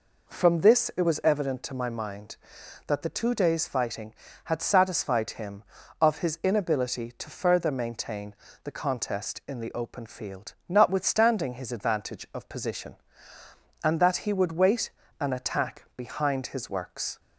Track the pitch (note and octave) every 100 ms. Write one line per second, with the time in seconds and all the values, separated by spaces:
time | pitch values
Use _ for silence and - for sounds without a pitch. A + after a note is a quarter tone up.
0 | _ _ _ - F3 E3+ G3 A#3+ - -
1 | E3+ D3+ D#3+ D3 C#3 C3 - B2+ B2 A#2
2 | G#2+ G2+ G#2+ - - - - - - C#3+
3 | D#3+ - A#3 A#3 F3 E3 - C3 B2 -
4 | A2 _ - - - D#3+ - G3+ F#3 F3+
5 | - A#2+ A2 - G#2 G2+ - - - -
6 | D#3 D3+ E3+ - F#3 G#3 E3+ C#3+ B2 -
7 | A#2 - - - F3+ F3+ E3 C3+ A#2 A#2
8 | - G#2 G#2 - - - - - D3 B2+
9 | - G2+ - - - B2+ A2+ - A#2 -
10 | A#2 - G#2 F#2+ F#2+ _ - F#3+ G#3 F#3
11 | - - A3+ A3 C#3 B2+ B2 A2+ B2 G#2+
12 | - G#2 - B2+ - C3 A2+ - - -
13 | _ _ - - - - _ _ D#3 E3
14 | F3+ - G#3 F#3+ F3+ D#3+ F#3+ A#3 - _
15 | _ _ C#3 C3 - D3+ A#2+ - - -
16 | A#2+ - D3 C3+ B2 C3 - G2 F2+ -
17 | - - _